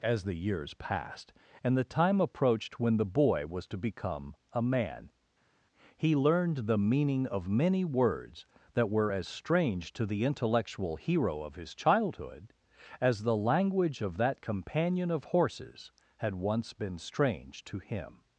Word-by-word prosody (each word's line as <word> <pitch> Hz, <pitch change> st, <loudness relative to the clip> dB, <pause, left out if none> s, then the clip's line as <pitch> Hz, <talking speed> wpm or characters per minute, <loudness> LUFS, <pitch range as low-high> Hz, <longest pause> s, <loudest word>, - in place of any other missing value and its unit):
As 115 Hz, -2 st, 0 dB
the 100 Hz, -2 st, -3 dB
years 85 Hz, -4 st, -4 dB
passed -, -, -6 dB, 0.3 s
and 125 Hz, +1 st, +3 dB
the 130 Hz, -, +3 dB
time 180 Hz, +9 st, +3 dB
approached 125 Hz, -, +1 dB
when 115 Hz, -2 st, +3 dB
the 110 Hz, -, +2 dB
boy 100 Hz, -, +3 dB
was 90 Hz, +4 st, -8 dB
to 105 Hz, -, -7 dB
become 75 Hz, -8 st, -6 dB, 0.2 s
a 120 Hz, -, -1 dB
man, 120 Hz, -2 st, -1 dB, 0.8 s
he 155 Hz, -1 st, +2 dB
learned 155 Hz, -3 st, +3 dB
the 115 Hz, -2 st, +3 dB
meaning 130 Hz, +5 st, +2 dB
of 95 Hz, -4 st, -5 dB
many 180 Hz, -, +3 dB
words 130 Hz, -7 st, 0 dB, 0.3 s
that 120 Hz, -3 st, +2 dB
were 105 Hz, -1 st, +2 dB
as 95 Hz, -4 st, -3 dB
strange 120 Hz, -, 0 dB
to 115 Hz, -, -3 dB
the 105 Hz, +1 st, -2 dB
intellectual 115 Hz, -, 0 dB
hero 150 Hz, -, 0 dB
of 75 Hz, -1 st, -10 dB
his -, -, -12 dB
childhood -, -, +1 dB, 0.5 s
as 125 Hz, -5 st, +2 dB
the 115 Hz, 0 st, +2 dB
language 170 Hz, -, +2 dB
of 100 Hz, -5 st, -3 dB
that 125 Hz, +7 st, 0 dB
companion 165 Hz, -, -1 dB
of 160 Hz, -5 st, -1 dB
horses 170 Hz, -8 st, -1 dB, 0.3 s
had 105 Hz, -4 st, -3 dB
once 105 Hz, +5 st, -2 dB
been 95 Hz, -5 st, -6 dB
strange 80 Hz, -, -2 dB
to -, -, -9 dB
him. -, -, -9 dB
115 Hz, 155 wpm, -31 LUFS, 100-145 Hz, 0.8 s, and